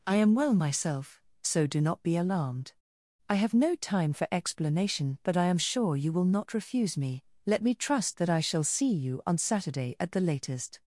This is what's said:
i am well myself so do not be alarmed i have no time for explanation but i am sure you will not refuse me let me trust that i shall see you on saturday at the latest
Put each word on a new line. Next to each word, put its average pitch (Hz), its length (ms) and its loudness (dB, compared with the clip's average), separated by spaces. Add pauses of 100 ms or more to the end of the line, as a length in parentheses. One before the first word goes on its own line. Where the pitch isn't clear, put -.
i 190 80 2
am 214 180 6
well 269 220 4
myself 147 640 -2 (220)
so 156 240 2
do 151 120 0
not 156 220 0
be 170 160 0
alarmed 160 560 -2 (540)
i 208 80 0
have 202 180 0
no 311 220 4
time 165 380 0
for - 180 -4
explanation 156 920 -2
but 180 120 0
i 175 100 4
am 180 120 2
sure 180 380 0
you 151 180 -2
will 180 100 2
not 196 300 0
refuse 226 420 -2
me 135 260 -4 (240)
let 214 160 2
me 240 120 2
trust - 440 -2
that 175 120 0
i 165 100 2
shall 160 240 0
see 269 280 0
you 131 340 -2
on 175 120 0
saturday 139 640 -4
at 180 140 -6
the 190 80 0
latest 135 580 -4 (180)